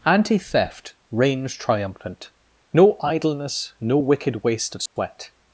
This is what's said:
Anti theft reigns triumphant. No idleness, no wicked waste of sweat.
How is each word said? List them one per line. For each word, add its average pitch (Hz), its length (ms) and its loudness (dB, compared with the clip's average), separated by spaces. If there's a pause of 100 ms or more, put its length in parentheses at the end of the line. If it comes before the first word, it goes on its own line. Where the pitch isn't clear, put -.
Anti 208 340 4
theft - 560 -4 (160)
reigns 131 420 0
triumphant. - 760 -6 (420)
No 190 300 6
idleness, 151 800 -4
no 120 160 2
wicked 135 480 0
waste 113 320 -2
of - 80 -8
sweat. - 500 -10 (220)